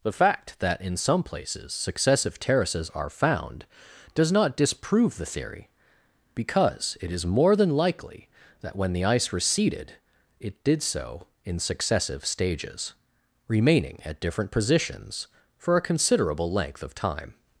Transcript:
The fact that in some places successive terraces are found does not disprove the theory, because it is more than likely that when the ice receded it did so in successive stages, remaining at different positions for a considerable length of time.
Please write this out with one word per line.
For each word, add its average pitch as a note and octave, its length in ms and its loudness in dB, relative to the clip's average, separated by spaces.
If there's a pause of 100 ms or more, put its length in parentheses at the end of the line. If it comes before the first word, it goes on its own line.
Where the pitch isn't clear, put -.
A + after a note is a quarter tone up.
The A2 80 0
fact - 480 0
that F2 220 0
in F2+ 160 -4
some E3 240 2
places - 520 -10
successive - 680 0
terraces G2+ 520 0
are D2 180 -4
found D2+ 560 -2 (500)
does D#3+ 160 4
not F#3 260 2
disprove G3 600 2
the - 80 -6
theory, - 440 -10 (640)
because - 680 0
it F2 100 -4
is F2 140 -4
more C3+ 300 6
than F#3+ 200 4
likely - 540 -2 (320)
that - 140 -8
when F#2+ 180 0
the F2+ 120 0
ice A#2+ 260 2
receded - 600 0 (460)
it - 240 -10
did D3+ 180 2
so - 460 -6 (160)
in F2 160 -4
successive - 680 -2
stages, - 680 -4 (540)
remaining A2+ 560 2
at D#2 160 -8
different G2 300 -2
positions - 760 -2 (280)
for F3 220 0
a F3 40 2
considerable F2 720 0
length E2+ 300 -2
of D2 140 -12
time. D2+ 400 -4 (240)